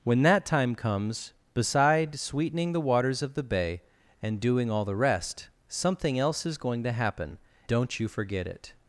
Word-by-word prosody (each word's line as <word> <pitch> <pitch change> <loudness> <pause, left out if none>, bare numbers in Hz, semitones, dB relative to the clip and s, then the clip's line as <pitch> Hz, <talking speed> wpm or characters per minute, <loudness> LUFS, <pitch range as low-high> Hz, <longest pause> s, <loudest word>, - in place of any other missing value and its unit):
When 120 +2 +4
that 185 +3 +7
time 130 -7 +2
comes, 110 0 -3 0.2
beside 145 +4 +4
sweetening 165 +5 -2
the 170 -1 0
waters 130 -1 +2
of 140 -1 -5
the 150 - -2
bay 90 -7 -2 0.4
and 110 0 -3
doing 120 0 +1
all 105 -1 0
the 100 -1 -3
rest, - - 0 0.2
something 165 - 0
else 150 +5 0
is 165 -2 -3
going 120 -3 -3
to 125 - -1
happen 115 -3 -3 0.3
don't 125 +1 0
you 110 - -1
forget 100 -4 -4
it! - - -12
125 Hz, 175 wpm, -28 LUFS, 110-150 Hz, 0.4 s, that